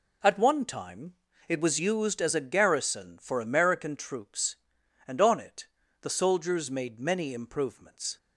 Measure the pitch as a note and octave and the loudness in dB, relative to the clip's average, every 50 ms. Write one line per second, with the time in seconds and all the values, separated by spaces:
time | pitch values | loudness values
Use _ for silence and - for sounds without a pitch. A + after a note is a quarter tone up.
0 | _ _ _ _ - G3+ G3 G3 G#3+ C4 D4+ D4 A#3 - - A2 F#2 F2+ F2+ G2 | _ _ _ _ 4 4 4 6 4 4 4 4 -2 -6 -8 -10 -10 -12 -14 -14
1 | C#3+ F3+ - _ _ _ _ _ _ - E3+ D3+ D#3+ E3 C#3 D3 E3 G3+ A3 A3 | -16 -16 -18 _ _ _ _ _ _ -4 -2 2 2 0 0 2 0 0 0 2
2 | G#3+ G#3+ G3 - F3 D#3 - D#3+ C#3 B2+ B2+ F#3+ G#3+ F#3+ D#3+ C3+ - - - G#2+ | 0 -2 0 0 -2 0 0 -2 -2 0 2 4 4 4 4 2 0 -4 -6 -6
3 | F#2 F2+ E2+ - - - C3+ B2 A2 A2 B2+ D#3 F3 F3+ F3+ E3+ - D#3 C#3+ - | -10 -16 -20 -20 -8 -4 -4 -4 -2 0 2 2 4 4 2 0 -4 -8 -8 -8
4 | - - C#3+ A#2+ G2+ _ _ - - - - _ _ _ _ _ _ _ _ _ | -10 -10 -10 -10 -10 _ _ -6 -6 -6 -6 _ _ _ _ _ _ _ _ _
5 | _ - C3 C3 G3 A3+ A3 C#3+ G2+ - _ - - _ _ _ _ _ _ _ | _ -10 2 4 6 6 4 2 -4 -14 _ -18 -20 _ _ _ _ _ _ _
6 | - C#3+ - - F#3 F#3 F#3+ F3+ D#3 F3 F3+ E3+ D3+ B2+ C3 C3+ B2+ B2 A2 A2+ | -8 -6 -2 2 2 2 2 2 0 -2 -2 -2 -2 -4 -6 -6 -6 -6 -8 -6
7 | B2+ E3 F#3 F#3 E3 C#3 B2+ A#2 A#2 - - D3 C#3 A#2+ - - - - _ - | -2 -2 -2 -2 -2 -6 -6 -8 -10 -8 -4 -4 -4 -4 -4 -12 -20 -20 _ -10
8 | - - - _ _ _ _ | -10 -10 -10 _ _ _ _